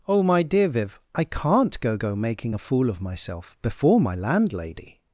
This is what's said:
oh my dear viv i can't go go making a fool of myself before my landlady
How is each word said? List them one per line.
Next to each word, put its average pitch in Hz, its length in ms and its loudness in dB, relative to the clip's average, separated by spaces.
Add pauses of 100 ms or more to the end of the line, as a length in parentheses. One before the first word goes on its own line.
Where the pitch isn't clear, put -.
oh 196 160 2
my 180 180 4
dear 185 260 2
viv 113 320 -4 (160)
i 165 80 0
can't 196 560 0
go 113 160 0
go 104 200 -2
making 113 400 -4
a 107 60 -4
fool 131 300 0
of 87 120 -4
myself 90 640 -8
before 202 380 4
my 92 160 2
landlady 98 840 -4 (120)